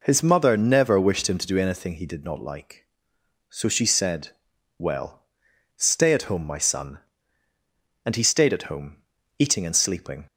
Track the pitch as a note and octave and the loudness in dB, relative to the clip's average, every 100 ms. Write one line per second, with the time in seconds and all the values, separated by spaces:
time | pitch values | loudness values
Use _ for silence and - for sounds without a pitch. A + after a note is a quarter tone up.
0 | - C#3 D#3+ F3 C#3+ G#2+ A2+ C3 B2 G2 | 0 2 4 4 4 4 4 4 4 4
1 | F#2+ F#2+ - F2+ - F#2+ F#2+ F2+ F#2 D#2+ | 4 0 -2 -4 -2 0 0 -4 -8 -8
2 | F2 E2+ D#2+ D2 C2 C#2+ - - _ _ | -10 -10 -8 -10 -10 -12 -14 -20 _ _
3 | _ _ _ _ _ - A2 - A#2 - | _ _ _ _ _ -6 -2 0 0 0
4 | F#2+ E2 - _ _ _ _ _ E2 C#2 | 0 -4 -10 _ _ _ _ _ -4 -4
5 | C2+ _ _ _ _ _ _ _ - - | -8 _ _ _ _ _ _ _ -2 2
6 | E3 D3 - F2+ D2+ D2 - C2+ C#2 C#2+ | 4 2 0 -6 -4 -4 -4 -4 -10 -16
7 | _ _ _ _ _ _ _ _ _ _ | _ _ _ _ _ _ _ _ _ _
8 | - A2+ - - D3 F#2+ - C#2+ C#2+ D#2+ | -6 -2 0 4 2 2 -6 -10 -10 -18
9 | _ _ _ _ C#3+ - E2+ - - F2 | _ _ _ _ 2 2 2 0 0 -4
10 | - C#2 D2+ | -8 -12 -12